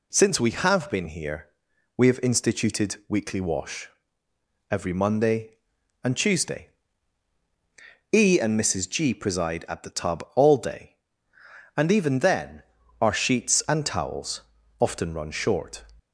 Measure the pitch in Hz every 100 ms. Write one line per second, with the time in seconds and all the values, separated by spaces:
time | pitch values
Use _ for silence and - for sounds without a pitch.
0 | _ - 202 156 117 - 185 196 139 98
1 | 82 82 73 76 - _ _ _ _ -
2 | 127 123 127 117 - 107 110 - 101 -
3 | _ 104 - 98 90 71 - - - _
4 | _ _ _ _ _ _ _ 101 92 90
5 | 101 107 113 113 110 _ _ _ _ _
6 | 123 127 208 180 - - - _ _ _
7 | _ _ _ _ _ _ _ - - _
8 | _ 208 202 180 110 110 107 95 92 -
9 | 147 107 107 90 82 82 - 82 - -
10 | 92 85 - - 147 139 82 - - _
11 | _ _ _ _ - - - - 156 214
12 | 151 131 185 131 69 76 _ _ _ _
13 | 110 - - 127 - - - 156 143 92
14 | 69 71 - - _ _ _ _ 120 -
15 | 87 80 78 - - 90 - - - -
16 | _